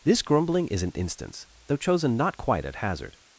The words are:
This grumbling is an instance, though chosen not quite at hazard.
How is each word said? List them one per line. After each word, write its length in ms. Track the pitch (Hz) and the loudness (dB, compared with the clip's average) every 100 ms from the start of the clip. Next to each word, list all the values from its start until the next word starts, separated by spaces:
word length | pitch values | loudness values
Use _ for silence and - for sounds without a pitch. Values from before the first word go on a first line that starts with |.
This 200 | - 233 | 4 2
grumbling 440 | - 151 170 180 175 | 4 2 4 0 0
is 120 | 95 | -2
an 120 | 90 | -2
instance, 500 | - 90 - 50 - - - - | -2 -4 -6 -12 -14 -18 -20 -4
though 100 | 143 | -2
chosen 400 | - 180 151 117 | 2 2 2 2
not 220 | 175 - | 0 -2
quite 260 | - 95 | -2 0
at 120 | 69 69 | -2 -6
hazard. 420 | 104 80 - - - | -4 -4 -8 -16 -20